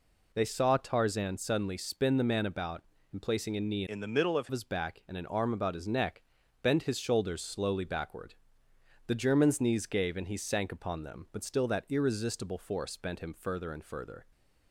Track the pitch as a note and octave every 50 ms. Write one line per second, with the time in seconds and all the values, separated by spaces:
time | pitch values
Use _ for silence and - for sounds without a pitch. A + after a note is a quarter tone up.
0 | _ _ _ _ _ _ _ A2+ A2+ - - - C3 B2+ C3 C3 - - - A#2+
1 | A2+ G#2+ F#2+ G#2+ G2+ F#2+ F#2+ F#2 - - A2+ G#2+ G2+ F#2+ F#2 F#2 - - - _
2 | C3+ C3+ C3+ C3 B2 A#2+ A2+ A2 G#2+ G2 F2 F2+ F2 E2+ E2 D#2+ _ _ _ _
3 | _ _ - G2 - - A2+ G#2+ - A2 G#2+ G#2 G#2 G#2+ G#2+ G2+ F#2+ F#2 G#2+ G2+
4 | G2+ G#2 A2+ C#3 E3 F3+ E3 D3 B2 - C3 B2 - _ G2 F2+ E2 D#2+ - -
5 | _ - F#2+ F2+ E2+ - - G#2+ A2+ A#2 A#2 G2 G2+ F#2+ F2 E2+ F2 G#2 A2+ C3
6 | A2+ F2 - - _ _ _ _ _ _ _ _ - B2 C#3+ D#3+ - - B2 -
7 | - - B2 A2+ G2+ F#2+ E2+ D#2+ - - - - G2+ G2+ G2+ F#2+ F#2 D#2 E2+ D#2+
8 | D2+ - - - - - - _ _ _ _ _ _ _ _ _ _ - - -
9 | - - A#2+ A2+ A2+ C3 C3+ C#3+ D3 D3+ C#3 - B2+ A#2 A#2 G#2+ - - - G2+
10 | F#2 F2+ E2+ F#2+ F#2 F2 G#2 G2 - - - G#2 G2 F#2+ F#2 E2+ - F2+ E2+ D#2+
11 | D2+ C#2+ - C#2+ - _ - - - - - C#3 B2+ A#2 A2 G2 - - C#3 C#3+
12 | C#3+ C3+ A2+ G#2 A2+ A#2 - - G#2+ F2+ F#2 F2+ - - G#2 F2 C#2+ - - -
13 | - F#2 F2 - - E2 D#2+ - - F#2+ F#2 F2+ F2 E2 D#2 D2+ - - - C#2+
14 | B1 - - G1+ - _ _ _ _ _ _ _ _ _